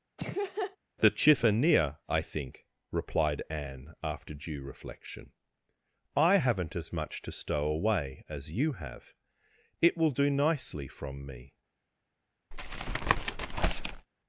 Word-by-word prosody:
"The -, -, +9 dB
chiffonier, 115 Hz, -, +5 dB
I -, -, +3 dB
think," 70 Hz, -5 st, -7 dB, 0.2 s
replied 75 Hz, -2 st, 0 dB
Anne, 70 Hz, 0 st, -6 dB
after 75 Hz, -1 st, -4 dB
due 75 Hz, -1 st, -6 dB
reflection. 70 Hz, -, -10 dB, 0.8 s
"I 170 Hz, +7 st, +7 dB
haven't 115 Hz, -, +2 dB
as 85 Hz, -1 st, -3 dB
much 80 Hz, -3 st, -4 dB
to -, -, -6 dB
stow 75 Hz, 0 st, -1 dB
away 75 Hz, -3 st, 0 dB
as 75 Hz, 0 st, -6 dB
you 140 Hz, -, +1 dB
have. 65 Hz, -, -10 dB, 0.7 s
It 170 Hz, -, +6 dB
will 165 Hz, -2 st, +4 dB
do 140 Hz, +1 st, +2 dB
nicely 140 Hz, -, +1 dB
from 70 Hz, +1 st, -8 dB
me." 65 Hz, -1 st, -12 dB
80 Hz, 105 wpm, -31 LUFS, -, 0.8 s, The